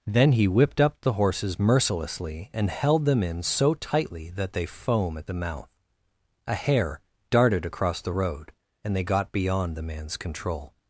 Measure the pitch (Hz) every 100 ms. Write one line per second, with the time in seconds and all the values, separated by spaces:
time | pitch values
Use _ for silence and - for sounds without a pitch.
0 | - 110 143 117 101 95 143 - 147 -
1 | 131 104 98 - 101 90 101 131 - 90
2 | 80 - 82 80 98 113 101 - 143 156
3 | 143 131 87 82 - - 143 165 - 151
4 | 156 85 82 92 95 90 85 - - 113
5 | 90 78 76 90 85 76 - _ _ _
6 | _ _ _ _ - 107 - 135 82 -
7 | _ _ _ 120 123 95 82 - 92 82
8 | - 90 92 76 80 _ _ _ 107 95
9 | 90 98 98 101 92 95 87 80 80 78
10 | 76 - 87 78 90 78 73 _